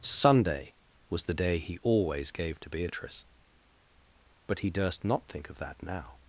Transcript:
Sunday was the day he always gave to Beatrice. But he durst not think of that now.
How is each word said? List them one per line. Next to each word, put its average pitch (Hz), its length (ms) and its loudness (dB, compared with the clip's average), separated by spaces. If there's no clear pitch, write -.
Sunday 101 720 4
was 85 140 -2
the 87 100 -2
day 87 260 2
he 85 220 -8
always 85 500 2
gave 82 300 -4
to 76 80 -16
Beatrice. - 560 -6
But 101 120 -2
he 101 100 0
durst 95 340 0
not 110 240 0
think - 220 -12
of - 80 -16
that 73 240 -10
now. 90 320 -10